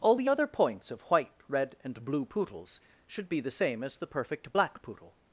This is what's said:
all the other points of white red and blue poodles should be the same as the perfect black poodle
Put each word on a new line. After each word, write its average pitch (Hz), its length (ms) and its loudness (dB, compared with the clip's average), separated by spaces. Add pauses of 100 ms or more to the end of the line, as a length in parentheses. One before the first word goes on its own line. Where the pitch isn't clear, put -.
all 220 140 8
the 254 160 2
other 277 200 4
points 127 440 0
of 117 120 -8
white 156 300 2 (160)
red 135 340 0
and 120 220 -8
blue 135 220 -2
poodles 101 540 -6 (260)
should 196 240 -8
be 156 100 0
the 123 100 -4
same 123 320 0
as 135 140 -6
the 170 100 -8
perfect 139 460 -6
black 190 320 0
poodle - 320 -16 (200)